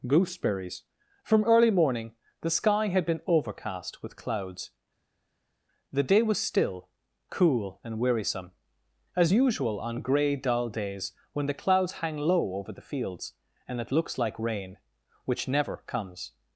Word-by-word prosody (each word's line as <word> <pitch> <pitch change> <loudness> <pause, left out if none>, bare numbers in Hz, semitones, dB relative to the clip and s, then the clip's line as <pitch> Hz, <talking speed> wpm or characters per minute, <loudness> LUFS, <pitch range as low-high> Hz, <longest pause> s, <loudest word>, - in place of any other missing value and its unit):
GOOSEBERRIES 140 - +1 0.4
From 220 -1 +4
early 230 +1 +7
morning 125 - +1 0.3
the 165 - -2
sky 210 +5 +3
had 185 -2 +2
been 165 -1 -1
overcast 150 - -1
with - - -10
clouds; 95 -2 -5 1.2
the 140 - +2
day 200 - +5
was 215 -2 +1
still, 90 -1 0 0.4
cool, 120 - +2
and 115 -1 -6
wearisome, 105 -7 0 0.6
as 175 +1 +5
usual 175 - +2
on 115 +1 -4
grey, 140 +3 +2
dull 120 -3 0
days 100 -2 -4 0.2
when 145 -1 -1
the 145 - -1
clouds 185 +3 +1
hang 160 -2 -2
low 150 - +1
over 100 0 -6
the - - -16
fields 120 - -5 0.3
and 120 -1 -4
it 115 - -9
looks 160 0 0
like 115 -2 -1
rain, 105 -5 -4 0.5
which - - -1
never 145 +2 -1
comes. 95 -5 -6
130 Hz, 145 wpm, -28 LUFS, 105-170 Hz, 1.2 s, early